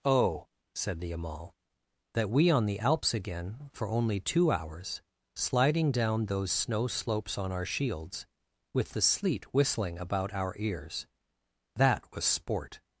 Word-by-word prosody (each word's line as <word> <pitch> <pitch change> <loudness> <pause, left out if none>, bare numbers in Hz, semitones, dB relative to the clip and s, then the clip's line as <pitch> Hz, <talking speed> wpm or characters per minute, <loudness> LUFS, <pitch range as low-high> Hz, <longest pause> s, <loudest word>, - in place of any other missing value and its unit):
'Oh,' 135 -2 +3 0.3
said 80 - -3
the 85 0 -6
Amal, 85 +2 -8 0.6
'that 110 -3 0
we 150 +8 +6
on 135 -9 +4
the 100 -1 -2
Alps 140 +7 +3
again 100 +6 -6
for 110 -6 -5
only 110 -2 0
two 170 - +3
hours, 80 - -4 0.3
sliding 145 +5 +3
down 110 -3 +1
those 95 -2 -2
snow 115 +1 +1
slopes 105 -6 -2
on 95 -2 -3
our 90 -1 -3
shields, 95 - -3 0.5
with - - -1
the - - -3
sleet - - +3
whistling 110 -10 +2
about 95 +2 -3
our 95 -1 -3
ears! 100 -8 -4 0.7
That - - +3
was - - -2
sport! - - 0
105 Hz, 150 wpm, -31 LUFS, 90-125 Hz, 0.7 s, we